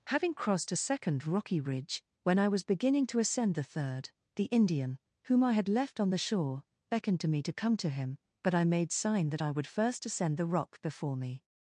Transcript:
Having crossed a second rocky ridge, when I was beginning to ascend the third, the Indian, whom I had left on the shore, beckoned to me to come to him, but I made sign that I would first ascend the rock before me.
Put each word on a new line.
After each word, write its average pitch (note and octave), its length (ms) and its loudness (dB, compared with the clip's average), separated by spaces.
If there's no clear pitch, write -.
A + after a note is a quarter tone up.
Having D#4 280 0
crossed - 380 0
a F3 60 -2
second D#3+ 520 -2
rocky F3+ 340 0
ridge, C3+ 420 -6
when F3+ 160 4
I G3+ 100 4
was G3 140 0
beginning C4 440 2
to A#3+ 120 -2
ascend A3 360 0
the D3+ 80 -2
third, C3+ 480 -6
the G3+ 100 0
Indian, D#3+ 540 2
whom B3+ 200 4
I B3 100 4
had G#3+ 140 2
left A#3+ 320 -2
on G3 120 2
the F#3 60 0
shore, C#3 460 -2
beckoned G#3+ 320 0
to E3 60 0
me D3+ 160 2
to D#3+ 100 -4
come A3+ 240 0
to E3+ 120 -2
him, C3+ 300 -4
but F3+ 100 2
I E3+ 120 4
made E3+ 280 2
sign G3 380 0
that D#3 120 -4
I D3+ 100 0
would C#3+ 160 -2
first A#3 380 -2
ascend E3+ 320 -2
the E3+ 100 -2
rock E3+ 360 -2
before D3 340 -4
me. C3 280 -8